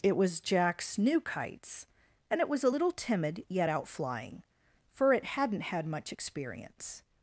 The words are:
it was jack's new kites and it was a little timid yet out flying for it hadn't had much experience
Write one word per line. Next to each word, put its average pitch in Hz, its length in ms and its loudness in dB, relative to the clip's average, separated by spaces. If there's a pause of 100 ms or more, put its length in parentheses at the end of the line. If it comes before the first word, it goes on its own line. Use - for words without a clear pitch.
it 190 140 4
was 180 240 2
jack's 175 560 0
new 277 240 4
kites - 640 -8 (460)
and 330 100 2
it 320 80 2
was 285 140 0
a 254 80 6
little 311 240 2
timid 175 560 -2
yet 180 200 2
out 151 220 0
flying 123 540 -6 (500)
for 269 220 4
it 208 100 2
hadn't 220 380 0
had 165 240 -4
much 156 260 -6
experience - 920 -10 (180)